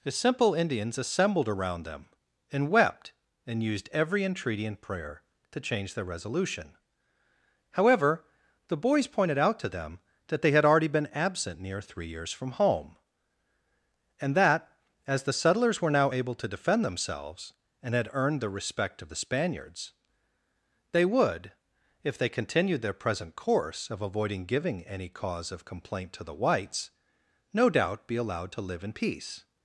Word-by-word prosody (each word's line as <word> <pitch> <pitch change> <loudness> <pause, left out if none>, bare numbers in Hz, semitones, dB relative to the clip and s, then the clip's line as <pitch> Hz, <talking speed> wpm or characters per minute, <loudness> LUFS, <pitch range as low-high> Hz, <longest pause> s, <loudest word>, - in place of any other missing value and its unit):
The 140 - -4
simple 240 - +4
Indians 125 -9 -1
assembled 175 - +2
around 95 -5 -3
them, 80 -3 -12 0.4
and 140 +1 -1
wept, - - +4 0.3
and 115 -1 -4
used 105 -3 -3
every 160 +7 +2
entreaty 130 - -2
and 105 -2 -8
prayer, 85 -9 -9 0.3
to - - -7
change 95 -2 -4
their 115 -4 -5
resolution. 90 - -4 1.0
However, 165 - +5 0.4
the 170 - -2
boys 275 - +3
pointed 185 -12 +1
out 210 +9 +4
to - - -4
them 85 -1 -9 0.3
that 155 - -2
they 155 -3 +5
had 150 0 +7
already 160 +2 +7
been 155 -1 +1
absent 160 - -2
near 95 +2 -7
three 85 -4 -12
years 80 0 -7
from 130 0 -7
home; - - +1 1.2
and 140 -1 -1
that, 170 -4 +5 0.3
as 135 -1 0
the 135 0 -1
settlers 215 +5 +4
were 165 - +3
now 140 -1 +5
able 125 -1 -2
to - - -6
defend - - +1
themselves, - - -5 0.3
and 120 - -5
had 120 -2 +1
earned 140 +2 +1
the 110 -4 -3
respect 100 0 -4
of - - -15
the - - -11
Spaniards, - - -3 1.0
they 175 0 +6
would, 250 +8 +2 0.5
if - - -2
they - - +1
continued 170 -1 0
their - - -2
present 100 -8 -3
course - - -1
of - - -7
avoiding 105 -2 -3
giving 95 - -2
any 95 -2 -9
cause 85 -2 -6
of 90 -2 -12
complaint 90 0 -9
to - - -11
the - - -12
whites, - - 0 0.6
no 245 +4 +6
doubt 105 - +1
be 120 - -3
allowed 95 -6 -4
to - - -8
live 90 -2 -8
in 105 +2 -8
peace. - - -5
125 Hz, 165 wpm, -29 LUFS, -, 1.2 s, had